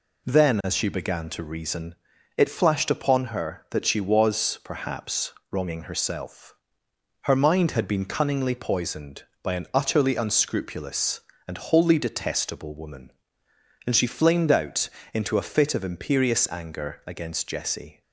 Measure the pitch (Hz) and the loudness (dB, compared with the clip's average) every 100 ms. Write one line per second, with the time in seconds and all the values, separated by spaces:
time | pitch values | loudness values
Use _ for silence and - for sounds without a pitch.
0 | _ _ - 139 151 110 95 - 104 92 | _ _ 4 6 6 4 0 0 -2 -2
1 | 85 87 82 - 78 82 80 85 82 - | -2 -4 -4 -8 -6 -6 -4 -6 -6 -12
2 | _ _ _ - 143 - 170 147 - 120 | _ _ _ 0 0 4 2 2 -2 0
3 | - 127 120 104 80 90 _ 110 - 107 | 2 2 2 -4 -4 -8 _ -2 0 -2
4 | 98 107 110 104 - - - 85 - 67 | 2 4 4 2 -4 -6 -10 -8 -6 -8
5 | - - - - _ 95 92 82 87 87 | -6 -6 -6 -10 _ -4 -2 -6 -6 -6
6 | - 80 67 - - _ _ _ _ _ | -4 -4 -8 -14 -20 _ _ _ _ _
7 | _ _ - 135 147 185 170 123 95 101 | _ _ 2 6 6 6 4 2 0 0
8 | 95 - 143 139 131 123 - 95 82 80 | -2 0 0 0 -2 -2 -2 -2 -2 -6
9 | 71 73 - _ 98 90 - 135 139 156 | -10 -14 -20 _ -4 -2 0 0 2 2
10 | 135 123 110 - - 107 - 87 71 - | 4 2 0 0 0 -2 -4 -8 -8 -4
11 | - - _ _ - 90 - 165 170 160 | -4 -6 _ _ -10 -10 4 4 6 4
12 | 120 - - 78 - 73 78 76 78 67 | 2 -2 -2 -2 -4 -8 -8 -8 -10 -12
13 | 65 _ _ _ _ _ _ _ - 120 | -14 _ _ _ _ _ _ _ -2 0
14 | 120 - 160 170 160 113 76 - - - | 0 4 4 4 4 2 2 -4 -6 -8
15 | - 110 107 107 - - 143 110 92 87 | -4 -4 0 0 2 2 2 0 -4 -6
16 | - 135 127 117 - 87 82 78 73 - | 0 2 2 2 0 -4 -8 -6 -8 -8
17 | - 87 82 80 - 76 - - 76 - | -12 -8 -6 -6 -6 -6 -4 -6 -8 -18
18 | _ | _